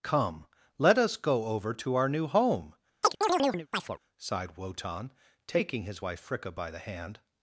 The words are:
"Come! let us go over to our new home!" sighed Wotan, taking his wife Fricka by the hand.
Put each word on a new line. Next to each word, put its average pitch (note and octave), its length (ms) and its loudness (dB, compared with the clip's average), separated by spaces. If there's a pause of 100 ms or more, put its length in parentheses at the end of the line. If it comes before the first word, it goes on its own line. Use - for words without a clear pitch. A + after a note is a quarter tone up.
"Come! F2+ 440 0 (300)
let F#3 200 6
us A#3+ 180 4
go B2 300 2
over A2 300 -2
to B2+ 200 -2
our C3 140 4
new D#3 180 -2
home!" F#3+ 480 2 (1400)
sighed F2+ 400 -4
Wotan, F#2+ 560 -6 (340)
taking B2+ 380 0
his G2 180 -8
wife F2+ 220 -6
Fricka G2 320 -6
by F2 160 -6
the E2 100 -10
hand. F2+ 400 -10 (240)